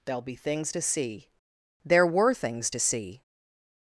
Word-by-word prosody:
"There'll 130 -2 -5
be 125 0 -11
things 150 +4 -4
to 175 - -5
see." 125 -10 -3 0.6
There 175 0 +6
were 205 +10 +3
things 115 - -4
to 120 - -6
see. 110 -6 -1
130 Hz, 155 wpm, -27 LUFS, 120-170 Hz, 0.6 s, There